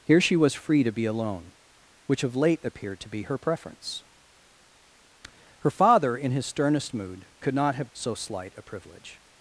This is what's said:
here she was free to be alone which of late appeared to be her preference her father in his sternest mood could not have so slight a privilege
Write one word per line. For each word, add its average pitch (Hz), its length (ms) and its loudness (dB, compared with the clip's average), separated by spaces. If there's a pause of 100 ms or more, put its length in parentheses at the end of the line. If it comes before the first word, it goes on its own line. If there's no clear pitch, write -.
here 160 180 8
she - 140 2
was 151 180 4
free 147 300 2
to 117 80 2
be 113 140 -4
alone 107 480 -4 (540)
which 139 160 0
of 123 120 -4
late 156 300 0
appeared 98 360 -8
to - 80 -16
be 104 140 -8
her 135 140 -6
preference - 680 -8 (1600)
her 147 100 2
father 180 460 4
in 139 140 -2
his 131 140 -2
sternest 147 500 0
mood 92 320 -8 (140)
could - 140 -2
not 139 220 2
have 131 180 -8
so 117 200 -6
slight 95 440 -10
a 107 40 -16
privilege - 600 -18 (180)